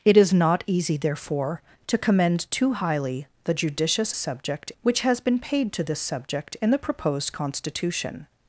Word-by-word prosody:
It 210 -1 +7
is 195 -3 +9
not 170 -1 +5
easy, 180 -5 0
therefore, 145 0 -3 0.3
to 230 - +2
commend 175 -6 +3
too 260 0 +2
highly 145 - -2 0.2
the 170 - +1
judicious 160 +8 +1
subject 140 +2 -5
which 240 0 +3
has 245 -1 +2
been 250 0 +2
paid 275 -5 -1
to 170 - -2
this 155 -1 -3
subject 140 +3 -5
in 220 +1 +3
the 275 - +4
proposed 150 - -2
Constitution. 150 +4 -4
170 Hz, 165 wpm, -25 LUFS, 150-215 Hz, 0.3 s, is